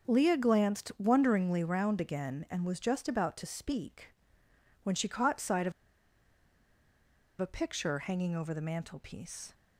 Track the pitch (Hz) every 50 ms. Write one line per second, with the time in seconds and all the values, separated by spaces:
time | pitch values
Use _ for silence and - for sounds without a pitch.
0 | _ - 226 254 285 349 349 277 240 233 220 214 208 202 202 - - - - -
1 | 196 220 247 269 277 254 220 190 180 180 175 175 170 160 180 185 202 214 214 185
2 | 170 - 151 143 139 135 135 147 165 _ - 180 175 180 180 - - 233 269 277
3 | - - 247 233 180 160 - - - - - - - - 285 226 151 - _ -
4 | - - _ _ _ _ _ _ _ _ _ _ _ _ _ _ _ 196 190 -
5 | - 196 - - 240 277 285 - - - 202 180 180 180 175 _ _ _ _ _
6 | _ _ _ _ _ _ _ _ _ _ _ _ _ _ _ _ _ _ _ _
7 | _ _ _ _ _ _ _ - 185 180 - - 330 320 - - - 170 143 143
8 | - - 190 180 180 175 170 165 160 160 160 160 156 160 160 165 165 - - -
9 | - - - - 175 - - - - - - _ _ _ _